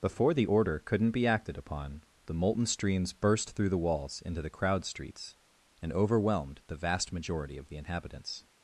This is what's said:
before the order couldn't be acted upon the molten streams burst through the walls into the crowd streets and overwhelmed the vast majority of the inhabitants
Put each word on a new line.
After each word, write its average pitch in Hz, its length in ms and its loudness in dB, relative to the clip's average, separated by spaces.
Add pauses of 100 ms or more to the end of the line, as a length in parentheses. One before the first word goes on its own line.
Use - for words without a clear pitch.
before - 320 2
the 123 140 4
order 92 340 4
couldn't 110 320 2
be 120 160 2
acted 110 300 0
upon 71 460 -8 (220)
the 80 80 -6
molten 104 320 2
streams 95 460 0
burst 104 400 2
through 101 160 0
the 92 100 2
walls 82 480 -2
into 82 160 -4
the 73 80 -4
crowd 95 360 0
streets - 500 -12 (460)
and 82 100 -4
overwhelmed 101 760 2
the 80 100 -8
vast 85 340 -2
majority 78 460 -4
of 67 100 -14
the 76 80 -12
inhabitants 73 680 -8 (180)